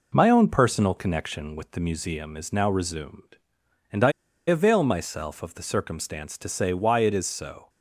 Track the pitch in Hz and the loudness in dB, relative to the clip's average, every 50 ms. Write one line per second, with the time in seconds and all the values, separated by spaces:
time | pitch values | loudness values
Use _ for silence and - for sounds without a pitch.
0 | _ _ - 135 180 226 240 240 220 - - - 127 113 - - 104 95 90 - | _ _ 2 4 6 6 8 6 6 4 4 4 4 4 4 2 2 2 0 0
1 | - 98 85 80 - - - 80 73 76 76 78 80 _ - 90 87 85 82 80 | -2 -2 -2 -2 -4 -6 -10 -10 -10 -10 -10 -12 -14 _ -6 -4 -2 -2 -2 -4
2 | - 90 80 76 78 78 78 78 - - - 101 101 104 98 95 87 82 82 78 | -6 -6 -6 -8 -10 -12 -12 -12 -8 -4 -2 0 2 2 2 0 -2 -2 -6 -8
3 | 73 - - - _ _ - _ _ _ _ _ _ _ _ _ _ _ - 104 | -10 -12 -16 -20 _ _ -20 _ _ _ _ _ _ _ _ _ _ _ 0 2
4 | 117 135 - _ _ _ _ _ _ - 175 156 180 214 226 202 156 127 98 82 | 2 2 2 _ _ _ _ _ _ -2 0 4 4 4 4 4 4 2 0 -2
5 | - - - - 78 76 - - - 87 - - 90 - - 107 - - 85 78 | -4 -8 -8 -8 -8 -8 -8 -10 -12 -12 -12 -14 -8 -2 -2 -2 -2 -2 -10 -10
6 | - - 82 76 76 - - - - - - - 104 92 90 90 101 110 120 117 | -8 -10 -10 -10 -10 -12 -14 -12 -10 -10 -4 -2 -2 0 0 0 2 2 2 4
7 | 113 104 101 98 87 - - - 78 69 - - - _ _ _ | 2 2 2 0 -2 -4 -8 -8 -10 -12 -14 -16 -20 _ _ _